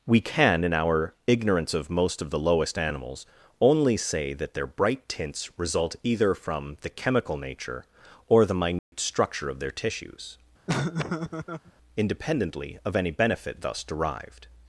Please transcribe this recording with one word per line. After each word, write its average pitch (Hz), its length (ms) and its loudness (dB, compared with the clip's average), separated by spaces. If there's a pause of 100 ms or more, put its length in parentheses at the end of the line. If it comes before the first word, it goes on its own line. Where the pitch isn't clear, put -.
We 117 120 8
can, 104 440 4
in 85 100 2
our 80 400 2 (140)
ignorance 107 480 2
of 78 160 -4
most 87 320 2
of 76 80 -6
the 80 80 -2
lowest 82 400 2
animals, 67 480 -6 (320)
only 135 380 6
say 73 360 -4
that 73 220 -6
their 71 100 -2
bright 107 420 0
tints - 500 -8
result 85 460 -2
either 110 300 2
from 73 480 -6
the - 80 -8
chemical 120 480 -2
nature 65 480 -10 (420)
or 113 180 8
the 95 100 0
minute 87 440 -2
structure - 500 -2
of 67 100 -8
their 67 120 -4
tissues, - 680 -8 (1600)
independently 98 880 -2
of 95 100 -4
any 92 160 2
benefit 104 520 -2
thus - 200 -6
derived. - 680 -6 (200)